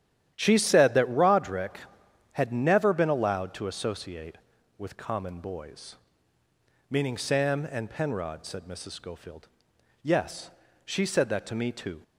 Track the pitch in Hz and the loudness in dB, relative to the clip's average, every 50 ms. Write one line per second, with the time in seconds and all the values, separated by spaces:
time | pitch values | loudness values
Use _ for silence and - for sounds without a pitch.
0 | _ _ _ _ _ _ _ - - 202 220 214 214 - - 170 143 123 117 131 | _ _ _ _ _ _ _ 0 4 4 6 6 4 6 8 8 8 8 6 4
1 | 123 120 120 135 175 190 202 190 143 - 95 92 92 101 - - - - - _ | 2 4 2 4 6 6 6 4 2 -2 -6 -6 -6 -6 -10 -16 -20 -20 -20 _
2 | _ _ _ _ _ _ _ - 135 113 120 120 131 160 185 208 208 208 185 156 | _ _ _ _ _ _ _ -2 -2 0 0 0 4 4 4 6 4 4 2 4
3 | 165 156 151 127 113 101 98 92 95 92 - - 110 95 - - - 113 101 - | 2 2 2 2 2 2 2 0 -2 -6 -6 -6 -6 -6 -6 -4 -4 -4 -4 -6
4 | - 95 87 82 80 82 - - _ _ _ _ _ _ _ - 101 95 - - | -10 -12 -12 -12 -12 -14 -16 -18 _ _ _ _ _ _ _ -14 -12 -12 -12 -12
5 | - - 113 104 95 90 87 87 85 98 92 82 76 73 67 - - - - _ | -8 -6 -6 -6 -6 -8 -10 -10 -10 -10 -10 -10 -12 -14 -18 -18 -20 -20 -20 _
6 | _ _ _ _ _ _ _ _ _ _ _ _ _ _ _ _ _ _ 127 143 | _ _ _ _ _ _ _ _ _ _ _ _ _ _ _ _ _ _ -2 0
7 | 143 135 120 - - - 139 139 139 143 139 143 147 - 139 120 113 104 - - | 0 0 -4 -6 -2 0 2 2 2 2 0 -2 -4 -6 -6 -8 -8 -8 -6 -4
8 | 156 151 117 95 85 80 78 78 - - - 95 85 90 90 - - 98 - - | -4 -2 -2 -4 -4 -6 -8 -10 -12 -12 -12 -12 -12 -12 -14 -12 -12 -14 -14 -14
9 | - 90 85 - - 90 80 80 - _ _ _ _ _ _ _ _ _ _ _ | -12 -14 -14 -14 -16 -18 -18 -18 -20 _ _ _ _ _ _ _ _ _ _ _
10 | - 143 170 143 - - - - - - - _ _ _ _ _ _ - - - | -2 0 0 0 0 -4 -14 -16 -16 -18 -20 _ _ _ _ _ _ -6 -2 -2
11 | 196 185 - - - - 110 98 - - 113 113 120 120 120 - - 101 85 78 | -2 2 2 2 2 2 0 -4 -4 -6 -6 -4 -4 -4 -6 -6 -8 -8 -10 -10
12 | - _ _ | -16 _ _